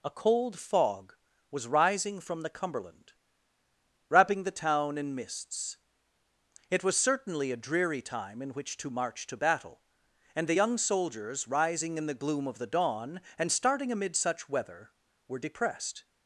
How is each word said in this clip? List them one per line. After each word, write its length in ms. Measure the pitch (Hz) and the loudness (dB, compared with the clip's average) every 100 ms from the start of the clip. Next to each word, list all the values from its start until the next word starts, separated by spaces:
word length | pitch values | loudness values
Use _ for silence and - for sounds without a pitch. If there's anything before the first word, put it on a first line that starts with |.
A 60 | 147 | -6
cold 480 | - 220 233 247 175 | 0 4 4 2 -6
fog 580 | - 190 123 98 95 - _ _ _ | 2 4 4 2 -12 -20 _ _ _
was 160 | 143 117 | -8 2
rising 520 | 147 170 202 208 202 | 4 4 2 -4 -6
from 220 | - 165 | -6 -6
the 80 | 160 | -6
Cumberland, 640 | - 185 135 90 80 - _ _ _ _ _ _ _ _ _ _ | -6 -4 -4 -8 -16 -20 _ _ _ _ _ _ _ _ _ _
wrapping 340 | 165 190 196 | 8 8 2
the 140 | 190 - | -2 -4
town 420 | 160 151 147 147 | 0 2 0 -2
in 160 | 143 | -4
mists. 600 | 131 113 - - - - - _ _ _ _ _ _ _ - _ | -6 -8 -10 -10 -10 -10 -12 _ _ _ _ _ _ _ -20 _
It 140 | 180 | 2
was 120 | 180 - | 2 4
certainly 560 | 254 262 - 156 139 | 2 2 -2 -2 -2
a 60 | 120 | -4
dreary 440 | 123 165 180 143 | -2 0 2 -2
time 400 | - 120 98 110 | -6 -8 -8 -10
in 100 | 139 | -8
which 260 | 131 135 - | -8 -10 -8
to 120 | 143 | -6
march 380 | 123 123 - - | -2 -4 -4 -12
to 100 | 120 | 0
battle, 440 | 151 156 - 120 _ _ _ _ _ | 2 0 -4 -20 _ _ _ _ _
and 140 | - 160 | -4 2
the 80 | |
young 240 | 170 220 240 | 4 4 2
soldiers 680 | - 196 175 110 107 139 113 | 2 2 0 -4 -8 -8 -2
rising 500 | 135 165 170 165 160 | 2 2 0 -4 -4
in 80 | |
the 100 | 151 | -4
gloom 320 | 131 143 147 139 | -2 -2 0 -2
of 120 | 117 | -4
the 80 | 120 | 0
dawn 540 | 165 170 107 120 180 - - | 2 2 0 -6 -12 -16 -4
and 120 | 165 | -2
starting 400 | - 254 277 262 | 2 2 2 -2
amid 240 | 220 196 | -2 -2
such 340 | 165 180 160 - | 0 0 -2 -2
weather 420 | 135 110 87 110 _ _ _ - | -2 -2 -12 -20 _ _ _ -10
were 120 | 127 | -6
depressed. 640 | 151 - 226 - - - _ _ | -6 -2 -2 -2 -8 -10 _ _